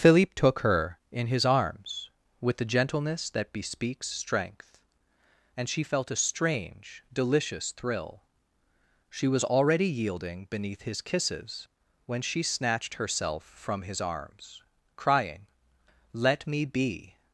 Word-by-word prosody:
Philippe 165 +4 +10
took 130 -2 +4
her 90 -6 +3
in 120 -1 -2
his 125 0 +3
arms 125 -6 +1 0.3
with 125 0 +1
the 120 - -1
gentleness 145 +7 +1
that 105 -1 -4
bespeaks 120 +4 -4
strength, - - -3 0.8
and 125 0 -3
she 155 +2 0
felt 135 -2 -1
a - - -3
strange, 115 -11 0
delicious 135 +3 +1
thrill. - - -6 0.8
She 135 - -1
was 130 -1 +3
already 155 +9 +5
yielding 95 - -4
beneath 100 -2 -6
his 110 -4 -4
kisses 175 -11 -2 0.4
when 120 0 -3
she 165 +6 0
snatched 115 -7 0
herself 75 0 -2
from 100 -2 -6
his 95 0 -5
arms, - - -7 0.4
crying: 105 - +2 0.7
"Let 130 +7 +3
me 150 -1 -1
be." 130 - -3
125 Hz, 130 wpm, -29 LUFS, 105-140 Hz, 0.8 s, Philippe